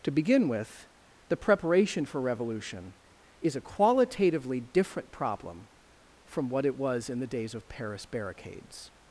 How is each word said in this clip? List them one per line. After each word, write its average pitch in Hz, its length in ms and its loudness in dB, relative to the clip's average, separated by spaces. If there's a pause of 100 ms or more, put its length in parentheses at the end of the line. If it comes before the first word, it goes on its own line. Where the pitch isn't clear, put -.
To 156 80 0
begin 170 360 4
with, 110 400 -4 (420)
the 170 80 2
preparation 185 680 4
for 147 140 -6
revolution 113 760 -4 (460)
is 151 160 0
a 127 60 -4
qualitatively 196 960 2
different 131 520 0
problem 101 560 -6 (560)
from 135 260 -4
what 135 160 0
it 131 120 0
was 127 320 -2
in 123 100 -4
the 127 80 -4
days 113 260 -6
of 110 140 -12
Paris 104 380 -10
barricades. - 840 -10 (180)